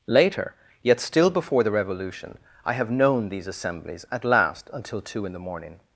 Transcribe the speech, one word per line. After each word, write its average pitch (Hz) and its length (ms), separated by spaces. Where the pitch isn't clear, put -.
Later, 156 480
yet 120 180
still 170 300
before 151 340
the 107 80
Revolution, 95 680
I - 80
have 113 160
known 127 400
these 92 180
assemblies 85 640
at 123 120
last 110 500
until 117 280
two 104 240
in 90 80
the 92 60
morning. 87 420